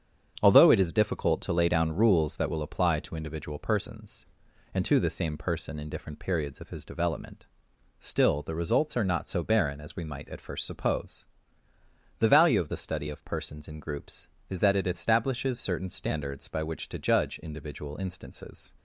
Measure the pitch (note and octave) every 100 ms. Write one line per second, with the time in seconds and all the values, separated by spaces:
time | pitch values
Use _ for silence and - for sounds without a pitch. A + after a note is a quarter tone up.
0 | _ _ _ - G2+ A2 E3 A2 F2 F#2
1 | G#2+ - E2+ D#2+ - E2+ E2+ E2 D#2+ D#2+
2 | A2+ F2 D#2 - D#2+ D#2+ D2+ - F2+ D#2
3 | - D#2+ D2+ D2+ D#2+ D2+ - G#2 - -
4 | - - - _ - _ _ G2 - C#3+
5 | E2+ - E2 D2+ - E2 - D2+ D2+ D#2
6 | - D2+ - E2+ D2 C#2 - D#2+ - D#2
7 | E2+ C2 - - - _ _ _ _ _
8 | - - B2+ D2 D2 D#2+ E2+ B2 D#3 B2
9 | G2 E2+ - F#2 D#2 A2 D2+ C#2+ D2+ -
10 | D#2+ C#2+ - D#2 - C#2+ - E2 A#2+ D2
11 | - - - _ _ _ _ _ _ _
12 | _ _ A2 C#3+ E3+ A2 D#2+ F2 - D#2
13 | D2 D2 - D#2+ - D2+ D2 D#2 D#2 C#2+
14 | - - - _ _ F#2 G2+ G2 F2+ F2+
15 | - A2+ C3+ B2 C3 A#2+ - E2+ F2+ -
16 | F2 D#2+ C#2+ C#2 - D#2+ D#2+ D#2+ - D#2+
17 | - A2+ D2 - D#2+ D2+ D2 C#2+ D2 D2
18 | F#2+ - B1+ - - F2 - -